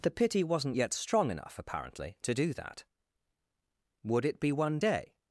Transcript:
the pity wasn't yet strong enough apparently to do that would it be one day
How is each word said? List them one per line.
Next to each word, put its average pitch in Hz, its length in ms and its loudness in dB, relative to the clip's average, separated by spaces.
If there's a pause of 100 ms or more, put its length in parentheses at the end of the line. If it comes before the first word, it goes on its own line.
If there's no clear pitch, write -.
the 170 100 2
pity 226 320 2
wasn't 139 340 0
yet 120 180 0
strong 190 380 2
enough - 280 -8
apparently 69 640 -8
to 123 100 -2
do 139 200 0
that - 320 -12 (1160)
would 120 220 2
it 151 140 0
be 147 140 2
one 151 260 0
day 151 380 0 (160)